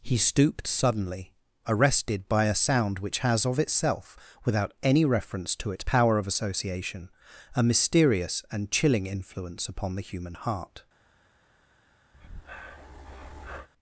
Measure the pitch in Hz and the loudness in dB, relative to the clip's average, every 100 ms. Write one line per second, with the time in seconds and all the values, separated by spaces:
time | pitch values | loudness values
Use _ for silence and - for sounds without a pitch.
0 | - 120 - - 147 - - - 127 110 | 0 0 2 4 4 2 -8 0 0 0
1 | 92 92 92 _ _ _ - 107 135 - | -4 -6 -12 _ _ _ -2 2 4 2
2 | - 101 - 107 107 104 - 127 104 95 | -2 -6 0 2 2 0 0 0 0 -2
3 | 98 - 123 113 127 127 - - 156 - | -4 -2 0 2 0 0 0 0 0 -2
4 | - - - - - 107 101 _ 135 143 | -6 -20 -20 -6 -2 0 -2 _ 2 4
5 | 151 117 - 98 85 - 107 92 - 127 | 4 2 -2 -8 -8 -6 -6 -4 0 4
6 | 120 107 98 - 107 92 101 92 - 95 | 6 4 0 -4 -4 -4 -6 -6 -6 -10
7 | 90 _ - - - 131 117 117 - 165 | -14 _ -20 -20 -6 2 4 4 4 6
8 | 151 98 85 - - 107 101 - 156 117 | 6 4 0 -6 -6 -6 -2 2 4 2
9 | 95 98 - - 90 85 - - 95 92 | 0 -6 -6 -10 -10 -8 -8 -6 -6 -6
10 | - 92 87 87 120 98 - - _ _ | -8 -10 -10 -8 -6 -6 -8 -18 _ _
11 | _ _ _ _ _ _ _ _ _ _ | _ _ _ _ _ _ _ _ _ _
12 | _ _ - - - - - - - - | _ _ -18 -18 -16 -18 -18 -20 -20 -20
13 | - - - - - - - _ | -18 -18 -16 -16 -14 -14 -16 _